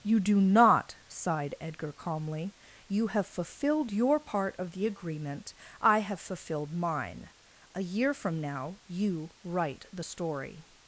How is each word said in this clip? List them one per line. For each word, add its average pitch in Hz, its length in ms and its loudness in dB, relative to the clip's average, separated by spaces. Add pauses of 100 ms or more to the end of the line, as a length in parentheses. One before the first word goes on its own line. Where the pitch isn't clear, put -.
"You 214 160 6
do 202 220 6
not!" 196 540 8 (120)
sighed 151 540 -4
Edgar 160 300 -6
calmly. 156 640 -4 (320)
"You 214 200 0
have 202 200 0
fulfilled 277 640 -2
your 247 280 2
part 196 380 -4
of 185 140 -6
the 185 160 -2
agreement. 151 680 -8 (260)
I 214 200 4
have 196 200 -4
fulfilled 151 540 -6
mine. 147 560 -4 (460)
A 190 60 -4
year 208 320 0
from 165 280 -4
now 143 360 -8 (100)
you 175 440 -2 (120)
write 170 500 -4
the 180 100 -8
story." 160 640 -6 (220)